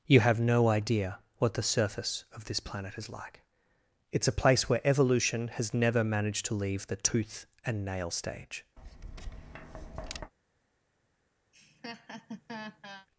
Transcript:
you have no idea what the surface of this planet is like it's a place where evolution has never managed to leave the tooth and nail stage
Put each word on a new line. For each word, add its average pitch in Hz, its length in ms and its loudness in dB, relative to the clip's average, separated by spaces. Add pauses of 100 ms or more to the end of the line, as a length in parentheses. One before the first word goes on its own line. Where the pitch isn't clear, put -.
you 135 160 8
have 113 180 4
no 120 280 4
idea 107 520 0 (180)
what - 160 2
the 113 100 -2
surface - 680 -2
of 110 140 -16
this 107 140 -4
planet 98 380 -8
is 110 100 -10
like - 340 -14 (720)
it's - 160 0
a 127 60 2
place - 340 4
where 117 160 2
evolution 127 680 2
has 113 260 -4
never 117 280 4
managed 107 440 0
to 113 80 -2
leave 98 320 -2
the 101 80 -4
tooth - 500 0 (200)
and 107 180 -2
nail 92 260 -4
stage - 560 -10 (4000)